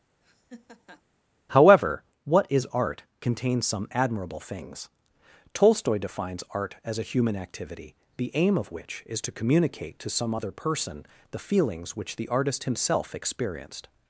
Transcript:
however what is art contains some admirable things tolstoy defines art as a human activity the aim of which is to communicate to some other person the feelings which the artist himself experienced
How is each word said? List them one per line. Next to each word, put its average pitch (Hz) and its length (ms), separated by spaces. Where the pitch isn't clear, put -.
however 139 540
what 165 260
is 135 180
art 113 360
contains 123 480
some 101 240
admirable 113 480
things 69 520
tolstoy 202 420
defines 92 540
art 101 340
as 110 140
a 107 100
human 117 260
activity 87 600
the 123 160
aim 180 240
of - 120
which - 360
is - 160
to 110 100
communicate 123 680
to 107 100
some 113 260
other 110 160
person 90 560
the - 160
feelings 107 500
which - 200
the 117 140
artist 131 340
himself - 500
experienced - 760